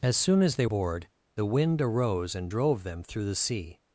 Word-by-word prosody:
As 125 -2 +3
soon 190 +1 +5
as 175 -8 +4
they 125 - +2
board 90 -6 -2 0.3
the 105 - 0
wind 150 +8 +2
arose 115 -8 0
and 90 -1 -7
drove 125 +1 +1
them 85 -2 -9
through 105 +3 -7
the 100 -1 -3
sea. 90 -4 -2
110 Hz, 215 wpm, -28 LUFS, 90-130 Hz, 0.3 s, soon